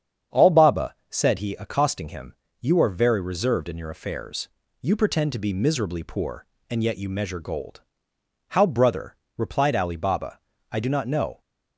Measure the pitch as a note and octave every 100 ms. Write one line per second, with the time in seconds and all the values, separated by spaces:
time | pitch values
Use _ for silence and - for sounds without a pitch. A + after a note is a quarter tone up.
0 | _ _ _ A#2+ F3 D#3+ D#3 F2+ B1+ _
1 | _ - C3+ G2+ G2+ - - - D3 -
2 | D#2 E2 C2 _ _ _ A#2 F3+ A#2+ F2+
3 | A#2+ A2 F2+ F2 A#2+ G#2 D#2+ E2 D#2+ D#2+
4 | G#2 D2 A1 - - _ _ _ C#3 G#3+
5 | G#3+ E3 D3+ A#2+ G#2 F#2 C3 C#3+ F#2+ F2
6 | D#2 G#2+ D2+ A#1 _ _ _ A#2 A2 G2
7 | G2 F#2+ G2+ F2+ D#2+ D#2 - - _ _
8 | _ _ _ _ _ E3+ G3 A#2 B2 E2
9 | G#1+ _ _ - A2+ - C#3+ A#2 F2+ E2+
10 | G2 F2+ C#2 - _ _ _ A2+ A#2+ C#3+
11 | A2+ D3 D#2 - _ _ _